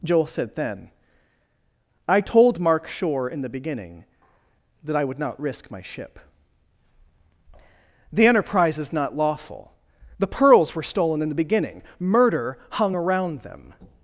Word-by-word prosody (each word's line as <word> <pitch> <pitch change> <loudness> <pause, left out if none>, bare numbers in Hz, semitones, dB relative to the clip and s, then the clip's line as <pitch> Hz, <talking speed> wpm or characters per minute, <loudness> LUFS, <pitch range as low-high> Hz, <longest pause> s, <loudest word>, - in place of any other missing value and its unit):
Joel 165 -2 +2
said 160 - -7
then: - - -7 1.2
"I 190 +4 +4
told 235 +3 +5
Mark 165 -2 +1
Shore 140 -8 -3
in 145 +1 -8
the 130 - -6
beginning 120 - -10 0.8
that 155 0 -5
I 150 - +1
would 135 0 -6
not 145 -4 -6
risk 145 -3 -7
my 95 -3 -13
ship. 90 - -14 1.9
The 225 +2 +6
enterprise 185 -8 +3
is 150 -2 -7
not 145 -3 -3
lawful. 155 0 -4 0.5
The - - 0
pearls 275 - +5
were 160 - -5
stolen 160 -5 -1
in 155 - -2
the 150 - -6
beginning; 165 +8 -2 0.2
murder 185 - +2
hung 200 -4 0
around 180 -5 -2
them. - - -19
160 Hz, 140 wpm, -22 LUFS, 145-185 Hz, 1.9 s, The